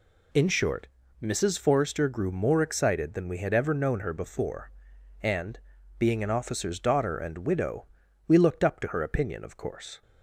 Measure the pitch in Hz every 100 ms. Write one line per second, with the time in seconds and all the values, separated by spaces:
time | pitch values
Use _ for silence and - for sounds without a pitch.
0 | _ _ _ 143 175 - 87 62 - _
1 | _ - 110 104 202 175 - 139 143 -
2 | 143 120 95 92 110 160 156 - 127 85
3 | 76 92 90 87 98 110 143 147 139 113
4 | 98 82 90 - 101 50 - - - -
5 | - - 110 92 90 120 - - - -
6 | 117 113 104 117 - 120 92 87 123 139
7 | 113 80 85 82 104 170 78 - - -
8 | _ _ - 165 170 - 165 - - 85
9 | 76 - 127 55 53 - - - - -
10 | _ _